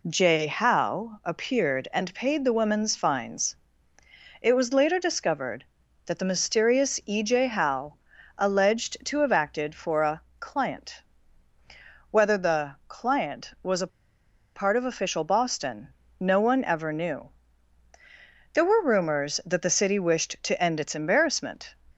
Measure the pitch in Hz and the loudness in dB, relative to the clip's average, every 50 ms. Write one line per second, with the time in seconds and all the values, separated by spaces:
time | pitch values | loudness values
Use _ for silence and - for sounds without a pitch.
0 | - 175 156 - 185 175 165 156 156 151 - - 214 247 214 151 127 101 123 175 | -6 -6 0 4 4 4 4 4 2 -2 -2 0 2 4 4 4 2 0 -2 -4
1 | 220 233 214 - _ 170 165 - - - 262 240 180 143 135 131 131 - - 170 | -6 -10 -14 -10 _ -8 -8 -8 -6 -2 0 0 2 2 0 -2 -4 -4 -4 -4
2 | 185 175 - - 233 269 302 311 269 262 226 226 220 208 214 214 214 214 - - | -4 -4 -8 -4 -4 -2 -2 0 0 0 2 2 2 0 0 0 0 -2 -4 0
3 | - 160 139 127 113 117 - - - - - _ _ _ _ _ _ _ _ _ | 0 0 0 0 -4 -8 -8 -6 -6 -6 -8 _ _ _ _ _ _ _ _ _
4 | _ _ - - - - - - - 226 247 254 254 240 269 269 285 320 359 370 | _ _ -20 -20 -20 -20 -20 -2 2 2 4 4 2 2 4 4 4 4 2 0
5 | 359 349 - - - 175 156 147 135 123 104 127 - _ _ _ _ _ _ _ | 0 -2 -4 0 0 -2 -2 0 -4 -6 -6 -8 -12 _ _ _ _ _ _ _
6 | _ - 170 - 196 190 185 180 - - - 220 220 233 247 269 277 269 - - | _ -8 -4 -2 -2 -2 -2 -2 -2 0 0 2 4 4 4 4 2 0 -2 -6
7 | _ - 202 214 214 214 247 247 262 254 220 202 160 147 135 131 139 147 - _ | _ -4 -4 -2 0 2 2 2 2 0 0 0 0 0 0 -2 -6 -10 -16 _
8 | _ _ - - - - _ - 196 202 196 196 196 202 226 233 - - - - | _ _ -20 -20 -20 -20 _ -2 0 2 4 4 4 4 2 2 -4 -8 -10 -10
9 | - - 277 294 294 262 214 160 151 147 - 160 151 151 156 - - 180 156 156 | -8 -4 0 0 2 4 4 2 2 -2 -4 -6 -6 -6 -8 -8 -4 -2 0 2
10 | 156 151 156 160 _ _ _ _ - - - 285 254 180 135 - _ - - - | 2 0 -2 -4 _ _ _ _ -18 -8 -4 -4 -4 -4 -6 -10 _ -18 -20 -20
11 | _ _ _ _ _ - - - _ _ _ _ _ - - - - - - - | _ _ _ _ _ -20 -20 -20 _ _ _ _ _ -20 -20 -20 -20 -20 -20 -20
12 | _ _ - 214 214 202 214 196 180 170 160 151 147 143 139 _ _ _ - - | _ _ 2 2 4 4 2 0 2 0 0 0 -2 -6 -10 _ _ _ -18 -6
13 | - 240 277 269 180 143 131 117 - - - _ - 185 185 175 185 170 _ _ | -2 0 0 0 0 -4 -6 -10 -14 -18 -18 _ -4 -4 -2 -2 -2 -8 _ _
14 | _ _ _ _ _ _ _ _ _ _ _ - 196 196 208 247 247 254 240 - | _ _ _ _ _ _ _ _ _ _ _ -2 -2 0 0 0 -2 -4 -4 -4
15 | 196 180 - 170 156 156 196 220 254 247 - - - 131 113 104 143 - _ _ | -4 -4 -2 -4 0 2 2 2 2 0 -4 -6 -6 -8 -8 -8 -16 -20 _ _
16 | _ _ _ _ 190 185 190 196 214 233 254 269 - - 170 156 160 156 151 156 | _ _ _ _ 0 2 2 4 4 4 2 2 2 0 -2 -2 -2 -6 -4 -4
17 | 170 175 139 131 - - _ _ _ _ _ _ _ _ _ _ _ _ - _ | -4 -4 -6 -6 -10 -18 _ _ _ _ _ _ _ _ _ _ _ _ -20 _
18 | - - - - - - _ _ _ _ - 294 339 370 427 466 381 277 220 196 | -20 -20 -20 -20 -20 -20 _ _ _ _ 0 2 4 4 4 4 4 4 2 2
19 | 170 156 151 143 143 151 - - - 175 180 175 - 180 - - 208 190 202 202 | 2 0 0 -2 -2 -4 -6 -8 -4 -2 -2 -2 0 0 0 2 2 2 0 0
20 | 180 170 165 165 - - - _ - - 190 - 175 170 160 151 143 - - 156 | 2 2 2 2 0 -6 -8 _ -4 -4 -2 0 0 0 0 -2 -4 -6 -6 -6
21 | 156 160 202 277 330 302 - - - 117 - - - - - _ _ - - | -2 2 2 2 2 2 -2 -4 -6 -8 -10 -12 -18 -20 -20 _ _ -20 -20